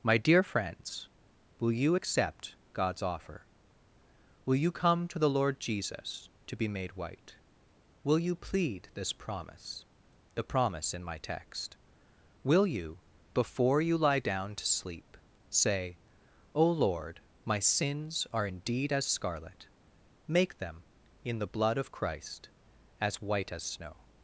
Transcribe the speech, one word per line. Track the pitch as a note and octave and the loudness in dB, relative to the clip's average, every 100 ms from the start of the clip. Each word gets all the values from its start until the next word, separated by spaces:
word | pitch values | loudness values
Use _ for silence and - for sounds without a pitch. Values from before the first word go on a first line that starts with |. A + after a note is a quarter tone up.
'My | A2+ A2+ | 4 4
dear | D3+ F3 | 8 6
friends, | F#3+ A#2 F#2 - - - - _ - _ _ - | 6 -2 -2 -8 -12 -12 -14 _ -20 _ _ -2
will | A#2 | 0
you | A#2 C#3+ | 2 2
accept | F3+ - - F2+ - - - _ | 2 2 0 0 -4 -16 -16 _
God's | - F#2 F2+ | -2 -2 0
offer? | F#2+ E2 - D#2+ - _ _ _ _ - _ _ - - | -4 -4 -10 -16 -18 _ _ _ _ -20 _ _ -20 -10
Will | - | 0
you | C3 E3 | 2 2
come | - F3 E3+ F3 | 2 2 2 0
to | D#3 | 2
the | D3+ | 2
Lord | C3+ C#3 C3+ | 4 0 0
Jesus | - G#2 - - - - - _ - | -2 -2 -2 -8 -10 -12 -16 _ -12
to | |
be | G#2 A2 | -4 -2
made | G2+ F#2 | -2 -6
white? | F#2 E2 F2+ - - _ _ _ _ _ _ | -6 -8 -10 -20 -20 _ _ _ _ _ _
Will | C#3 D#3 | 0 2
you | F3 | 2
plead | F3 - G3 D#3+ F#2+ - | -4 -2 0 0 -4 -10
this | - G2 | -8 -6
promise, | - - F#2+ D#2+ - - - - _ _ - _ | -6 -6 -8 -8 -14 -14 -14 -16 _ _ -20 _
the | - | -8
promise | - C3+ A#2+ E2+ - | -2 2 2 0 -6
in | F2+ | -6
my | F2 E2 | -8 -8
text? | - E2+ - - - - - - - - - - | -6 -8 -8 -14 -14 -16 -20 -20 -20 -20 -20 -6
Will | C3 E3+ G3+ | 2 4 4
you, | A2 E2 E2 - - - | -2 -6 -10 -20 -20 -2
before | - A#2+ - B2+ C#3+ | 0 0 2 4 4
you | E3 E3 | 2 4
lie | D3+ C#3 | 4 4
down | A#2 F#2+ G2 G#2 | 0 -2 -4 -6
to | - | -2
sleep, | - F2+ E2 - - - _ - | -2 -2 -10 -14 -20 -20 _ -4
say | - A#2 G2 F2+ F2 - - - - - | 2 2 2 -2 -10 -20 -20 -20 -20 -4
'O | D3 E3 | 4 4
Lord, | E3 A2 E2 D#2+ - - _ | 6 2 2 -6 -12 -20 _
my | - G#2+ | -2 0
sins | - - C#3+ C#3+ D#3 E3 - | 2 2 0 -2 -6 -6 -2
are | A2+ | -2
indeed | G2+ F#2 - B2 C#3+ | -2 -4 -2 -2 0
as | C#3 C#3 | 0 0
scarlet, | - F#2 D#2+ E2 - - _ - - - - - | -2 -2 -4 -10 -16 -20 _ -20 -20 -20 -18 0
make | E3 F#3 - | 2 2 -4
them, | F2 E2 - - - - | -10 -10 -18 -20 -20 -10
in | A#2+ A#2 | -6 -4
the | G2+ | -2
blood | G#2+ A2 B2 | 0 2 2
of | C#3 | -4
Christ, | - F2+ D#2 - - - _ - - - _ | -4 -4 -4 -10 -16 -18 _ -20 -20 -20 _
as | G#2 - | -2 -2
white | G2+ G2+ F#2+ | -2 -2 -2
as | E2+ | -6
snow. | - - D#2 - - - | -8 -10 -12 -14 -20 -20